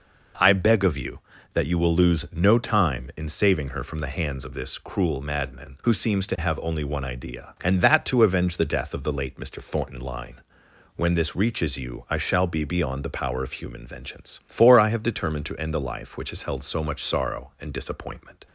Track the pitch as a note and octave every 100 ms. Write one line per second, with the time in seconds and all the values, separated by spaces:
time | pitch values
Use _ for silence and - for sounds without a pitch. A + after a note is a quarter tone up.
0 | _ _ _ - F#2 G2 G#2+ A2 F#2+ C#2
1 | B1+ B1+ _ - - E2 D2 E2+ E2+ E2
2 | F2 D#2+ D2 D#2+ F#2+ A#2+ - G#2+ E2 A#1+
3 | B1 - D#2 - G2+ E2 C#2 C2 A#1+ D#2+
4 | C#2 C#2+ D2+ C2+ C#2 B1+ C2 - - -
5 | F2 C#2 C#2+ D2 C2+ B1+ C#2 C2+ A#2+ A2
6 | A#2 G2 F#2+ F2+ E2 E2 E2 D#2+ C#2+ C#2+
7 | C2 B1 B1 A#1+ - - F2 F#2 A#2+ D3+
8 | - B2 G#2+ F2+ F2+ - D#2 C#2 C2+ C#2
9 | C#2+ C#2+ C2+ - C2+ - - D#2 C#2+ B1+
10 | B1+ A#1+ A#1 B1 _ _ _ - _ -
11 | F2 E2+ D#2 E2+ A2+ - D#2 C2+ B1 A1+
12 | - D#2 - F2+ F#2 D#2+ D2 F2 D2 C#2
13 | C2+ - C2+ B1+ C2 - - A#1 A#1 B1
14 | C2 - - - _ - A#2 B2 G#2+ A2+
15 | A2+ - E2 D#2 D2 - D#2+ D2+ B1+ A1
16 | A1 - C#2 - - C#2+ - D#2+ D2+ C#2+
17 | - D2+ B1 A1 B1 _ D2 C2+ - -
18 | - - - - -